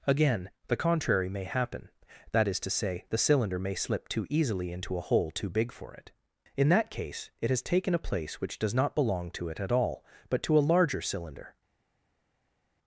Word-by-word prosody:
Again, 135 -10 +3 0.2
the 120 - +1
contrary 155 - +2
may 95 0 -5
happen; 125 +6 -3 0.4
that 110 -1 +4
is 100 -1 0
to 95 - -3
say, 95 -3 -1
the 110 - 0
cylinder 115 -12 +4
may 95 +1 -3
slip - - -2
too - - -2
easily 110 - 0
into 90 +1 -5
a 85 - -7
hole - - +3
too 95 +5 -4
big 110 +6 0
for - - -14
it. - - -18 0.5
In 140 +1 +5
that 215 +6 +5
case - - -7
it 115 - 0
has 130 -2 +2
taken 180 +1 +1
a 170 - -1
place 85 -6 -4
which - - -4
does 110 0 -1
not 130 +3 +1
belong 95 - 0
to 85 - -5
it 80 - -8
at 100 - -4
all, 125 -1 +1 0.2
but - - 0
to 155 - +4
a 150 0 +4
larger 170 -4 +4
cylinder. 85 -7 -6
110 Hz, 200 wpm, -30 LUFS, 95-145 Hz, 0.5 s, In